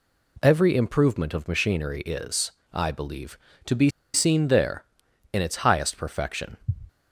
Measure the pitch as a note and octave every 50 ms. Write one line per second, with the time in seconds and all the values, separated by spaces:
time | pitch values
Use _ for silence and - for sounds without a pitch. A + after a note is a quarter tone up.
0 | _ _ _ _ _ _ _ - - C3+ D#3 D#3+ F#3 F3+ - B2+ A#2 - - D3
1 | D3 C#3 - - E2 D2+ - E2 D#2+ - E2+ - - G#2+ F#2+ D#2+ D2+ C#2+ C#2+ C#2+
2 | - E2+ D#2+ C2 - - - - - - _ _ _ _ - - E2+ D#2+ D2 -
3 | D2 C#2+ C#2+ C#2 B1+ - - _ _ _ _ _ _ - B2+ A#2+ C#3 C#3+ - _
4 | _ _ - - - E3 D#3+ D#3 D#3 C3+ C3 G#2+ C#2+ - - - _ _ _ _
5 | _ _ _ _ _ _ - G2+ F2+ E2 - - - B2 F#2+ D2+ C#2+ - - -
6 | D#2+ D#2+ - - C#2+ C#2 - - - - - - - - - - - - _ _
7 | _ _